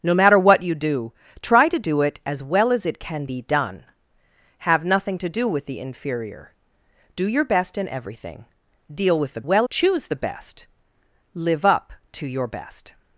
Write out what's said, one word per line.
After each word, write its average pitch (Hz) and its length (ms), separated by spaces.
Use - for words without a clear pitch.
No 170 100
matter 196 260
what 185 240
you 170 120
do, 143 380
try 254 280
to 320 100
do 156 220
it 143 240
as 143 180
well 190 280
as 247 140
it 165 140
can 151 260
be 127 180
done. 117 420
Have 165 240
nothing 190 340
to 175 120
do 233 180
with 151 180
the 123 140
inferior. 117 760
Do 185 120
your 269 160
best 185 340
in 196 100
everything; 110 580
deal 175 260
with 143 140
the 110 80
well; 196 300
choose 359 360
the 143 100
best; - 500
live 165 320
up 180 260
to - 140
your 127 220
best. - 460